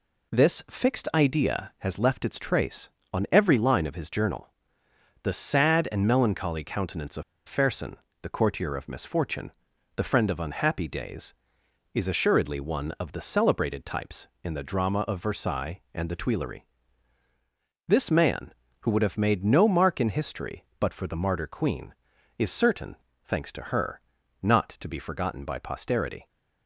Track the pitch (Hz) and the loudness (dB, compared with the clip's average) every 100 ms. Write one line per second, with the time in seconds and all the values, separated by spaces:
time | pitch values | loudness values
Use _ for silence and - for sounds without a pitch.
0 | _ _ _ 113 160 - - - 254 - | _ _ _ 4 6 4 -4 0 0 0
1 | - 156 143 156 98 - 101 _ 98 92 | 0 4 4 4 2 0 -6 _ -4 2
2 | 120 - 110 - - 170 76 - - _ | 2 2 -4 -6 0 0 0 -4 -12 _
3 | _ 92 - 202 208 123 123 117 78 80 | _ -4 4 4 6 4 4 2 0 -4
4 | 80 - 107 65 - _ _ _ _ _ | -6 -2 0 -2 -10 _ _ _ _ _
5 | _ _ - - - 139 151 165 160 101 | _ _ -4 -2 0 2 4 2 0 0
6 | 104 127 117 95 92 80 76 - 92 82 | 4 4 2 0 -4 -4 -6 -4 -4 -4
7 | 73 - - _ - - 135 - 62 - | -6 -8 -10 _ -6 0 0 0 -8 -12
8 | _ _ - - 107 - 82 69 - 65 | _ _ -12 0 0 2 -4 -4 -6 -10
9 | - 170 147 - - _ _ _ _ - | -4 -2 -2 -4 -8 _ _ _ _ -6
10 | - 127 107 82 80 - 156 - 78 67 | 2 4 4 0 -4 -2 -2 0 -4 -6
11 | 50 50 - _ _ _ _ _ _ 117 | -8 -6 -8 _ _ _ _ _ _ -2
12 | 92 87 208 170 73 71 71 76 73 - | 0 0 4 4 2 -4 -4 -4 -4 -6
13 | 82 87 - 202 226 90 73 69 - - | -6 -6 -2 2 2 2 -2 -4 -6 -8
14 | - - - _ 87 76 71 95 92 101 | -6 -10 -12 _ -6 -6 -4 -2 0 0
15 | - 95 107 101 95 67 71 87 _ - | -2 -4 -4 -2 -4 -4 -6 -8 _ -8
16 | 82 87 - 104 65 50 _ _ _ _ | -6 -4 -2 -2 -2 -8 _ _ _ _
17 | _ _ _ _ _ _ _ _ - 240 | _ _ _ _ _ _ _ _ 2 2
18 | - 160 156 71 - _ _ _ - 104 | 6 4 4 0 -10 _ _ _ 0 2
19 | 104 - 104 98 101 139 214 180 185 - | 2 2 2 2 4 6 6 4 2 2
20 | 113 113 151 - 69 - _ _ 95 - | -2 -2 -6 -6 -10 -10 _ _ -4 -2
21 | 90 82 95 87 78 - 151 71 - _ | -6 -2 -2 -2 -4 -4 -2 -2 -10 _
22 | _ _ _ - 104 - 240 - - - | _ _ _ -4 -2 2 2 2 -8 -14
23 | _ _ - 90 69 - - 120 - - | _ _ -6 -6 -4 -12 -4 -2 -2 -8
24 | _ _ _ _ 95 113 - - 82 76 | _ _ _ _ 2 2 2 -10 -8 -8
25 | - 82 92 65 69 65 - - - 120 | -6 -4 -4 -6 -8 -8 -8 -10 -2 -2
26 | 71 - - _ _ _ | -2 -8 -18 _ _ _